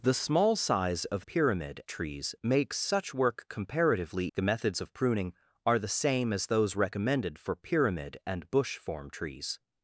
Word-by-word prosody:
The 130 Hz, 0 st, +5 dB
small 195 Hz, -, +4 dB
size 90 Hz, -, +1 dB
of 100 Hz, -1 st, -4 dB
pyramid 100 Hz, -, 0 dB
trees 70 Hz, -4 st, -5 dB
makes 130 Hz, +4 st, +2 dB
such 200 Hz, -5 st, 0 dB
work 125 Hz, -3 st, +1 dB
comparatively. 95 Hz, -, 0 dB
The -, -, -2 dB
methods 105 Hz, -1 st, +1 dB
of -, -, -9 dB
pruning 105 Hz, -8 st, 0 dB, 0.3 s
are 120 Hz, 0 st, +6 dB
the 105 Hz, -3 st, -1 dB
same 130 Hz, -5 st, +2 dB
as 100 Hz, -2 st, 0 dB
those 110 Hz, -3 st, +2 dB
recommended 105 Hz, -, 0 dB
for -, -, -5 dB
pyramid 70 Hz, -1 st, 0 dB
and 95 Hz, -2 st, -6 dB
bush 135 Hz, +1 st, +2 dB
form 70 Hz, -3 st, -8 dB
trees. 65 Hz, -, -6 dB
105 Hz, 160 wpm, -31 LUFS, 90-130 Hz, 0.3 s, are